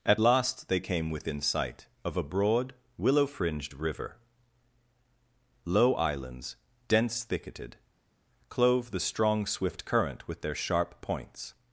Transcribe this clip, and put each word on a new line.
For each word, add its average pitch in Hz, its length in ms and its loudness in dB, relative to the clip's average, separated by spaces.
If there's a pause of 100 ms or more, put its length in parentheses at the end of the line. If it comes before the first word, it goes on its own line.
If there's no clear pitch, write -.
At 104 160 4
last 120 500 2
they 92 120 2
came 82 300 -2
within 76 300 -4
sight - 460 -4 (180)
of 85 120 -2
a 85 60 0
broad, 107 500 0 (240)
willow 139 300 2
fringed 78 480 -4
river. 71 440 -4 (1500)
Low 113 300 4
islands, 65 640 -4 (300)
dense 113 380 2
thicketed, - 520 -8 (720)
clove 123 440 2
the 92 80 -2
strong, 107 460 0
swift - 380 -2
current 82 440 -2
with 82 140 -8
their 76 140 -4
sharp - 480 -2
points. - 540 -8 (180)